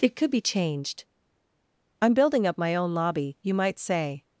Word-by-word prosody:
It 255 - +3
could 310 -1 0
be 250 -4 +1
changed. 155 -10 -2 1.0
"I'm 225 +2 +6
building 270 -6 +4
up 175 - -2
my 170 -1 0
own 175 -1 -1
lobby, 165 -5 -2
you 195 -1 -2
might 190 0 0
say. 150 -6 -2
175 Hz, 175 wpm, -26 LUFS, 165-220 Hz, 1.0 s, I'm